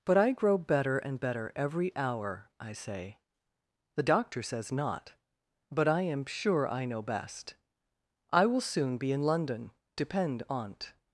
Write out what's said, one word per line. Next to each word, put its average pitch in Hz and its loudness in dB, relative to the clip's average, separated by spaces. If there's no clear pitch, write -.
But 185 4
I 220 6
grow 208 4
better 139 2
and 131 -4
better 120 -4
every 160 -2
hour, 107 -4
I 110 -10
say: 101 -10
the 151 0
doctor 156 2
says 113 -6
not: 135 -4
but 151 2
I 165 4
am 143 -2
sure 165 0
I 127 -4
know 117 -4
best: - -6
I 180 8
will 247 2
soon 131 0
be 135 0
in 139 0
London, 143 0
depend 151 -2
on't. 113 -6